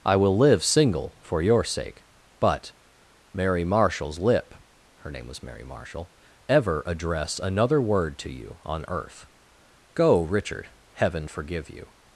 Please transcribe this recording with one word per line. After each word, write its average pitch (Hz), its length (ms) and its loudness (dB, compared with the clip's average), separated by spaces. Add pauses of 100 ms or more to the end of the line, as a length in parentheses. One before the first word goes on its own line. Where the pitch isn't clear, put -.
I 95 120 4
will 98 220 4
live 120 260 6
single 117 580 2
for 82 200 -2
your 107 220 4
sake, - 420 -8 (340)
but - 340 0 (600)
Mary 92 300 0
Marshall's 87 560 0
lip" 101 360 0 (400)
her - 160 -14
name 62 160 -12
was - 160 -16
Mary 60 200 -16
Marshall 64 480 -12 (380)
"ever 101 360 2
address 82 540 -4
another 110 420 2
word 92 380 0
to - 120 -12
you 60 320 -14
on 80 240 -6
earth. - 400 -10 (680)
Go, 147 280 4
Richard! 92 480 -4 (240)
Heaven 82 340 -2
forgive 78 420 -8
you!" 80 200 -18 (260)